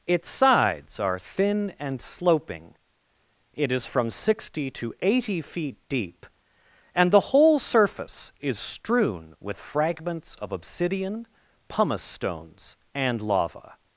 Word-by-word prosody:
Its 175 -1 +1
sides 235 - +3
are 95 -3 0
thin 200 - -1
and 135 -3 -5
sloping, 150 - -1 0.8
it 145 -3 -1
is 125 -1 0
from 125 -3 0
sixty 155 - -1
to 115 -2 -7
eighty 205 -3 +1
feet 150 -2 -7
deep, 115 -11 -4 0.7
and 180 0 +5
the 205 - +10
whole 295 +7 +6
surface 220 -5 +1
is - - -3
strewn 95 - -1
with 100 +1 -7
fragments 160 +2 -3
of - - -9
obsidian, 195 +5 -3 0.4
pumice - - 0
stones, 80 -1 -7 0.2
and 125 -5 0
lava. 100 -6 -2
160 Hz, 120 wpm, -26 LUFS, -, 0.8 s, the